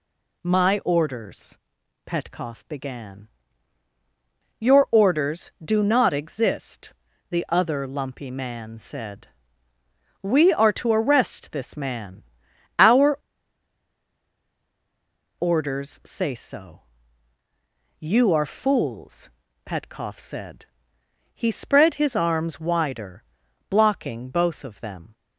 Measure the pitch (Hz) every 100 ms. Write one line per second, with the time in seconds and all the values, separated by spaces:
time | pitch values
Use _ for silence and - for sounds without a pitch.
0 | _ _ _ _ 175 180 185 202 - 170
1 | 151 123 104 - - - _ _ _ _
2 | - 160 - - 123 117 _ 143 139 123
3 | 107 98 107 _ _ _ _ _ _ _
4 | _ _ _ _ _ _ 226 277 - 226
5 | 202 156 143 165 - _ 156 214 202 233
6 | 220 147 156 - 220 107 - - - _
7 | _ _ _ 170 - 175 165 147 135 139
8 | 135 - 135 131 127 120 110 113 - 139
9 | 107 101 - _ _ _ _ _ _ _
10 | _ _ 196 269 349 - 220 - 233 220
11 | 226 285 214 - - 147 - - 139 120
12 | 98 95 _ _ _ _ _ - 196 254
13 | 285 285 _ _ _ _ _ _ _ _
14 | _ _ _ _ _ _ _ _ _ _
15 | _ _ _ _ 175 165 143 135 139 -
16 | - - 165 120 - 113 92 78 _ _
17 | _ _ _ _ _ _ _ _ _ _
18 | 156 220 240 156 151 - 269 277 147 101
19 | - - - _ _ _ - 165 - -
20 | 113 - - 127 95 - - _ _ _
21 | _ _ _ _ 233 - - 277 320 -
22 | 294 208 170 160 165 - 160 170 151 113
23 | 98 90 _ _ _ _ _ 202 214 202
24 | 143 117 127 170 175 - 123 104 110 92
25 | 85 _ _